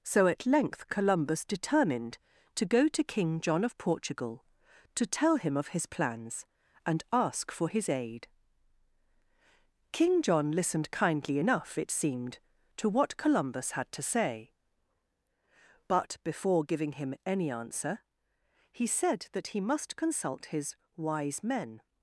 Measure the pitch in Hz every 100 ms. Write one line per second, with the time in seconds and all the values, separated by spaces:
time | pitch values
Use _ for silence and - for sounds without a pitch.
0 | - 214 185 - 254 294 247 - - -
1 | 196 185 143 156 - 196 - 302 214 123
2 | 117 - _ _ _ - 190 233 302 -
3 | - - 165 160 170 160 180 - - 165
4 | - 147 120 113 _ _ _ - _ -
5 | 247 - 320 311 156 139 147 170 - -
6 | 139 117 113 - - _ _ _ - 160
7 | - 247 180 - - - 165 220 202 135
8 | 120 117 - _ _ _ _ _ _ _
9 | _ _ _ _ _ _ _ _ _ -
10 | 339 359 294 160 147 165 170 160 151 -
11 | 190 151 147 143 190 254 - - - -
12 | 156 123 123 - _ _ _ - 214 220
13 | - - 302 254 135 123 - - 127 -
14 | - 240 180 113 113 _ _ _ _ _
15 | _ _ _ _ _ _ - _ _ 185
16 | - - 165 - 196 175 151 156 151 143
17 | 139 135 - 190 160 120 117 - 147 214
18 | _ _ _ _ _ _ _ - 233 -
19 | 359 233 - 196 - 208 196 302 - -
20 | 330 302 151 131 - 156 147 - _ -
21 | 156 156 143 - 214 262 123 110 _ _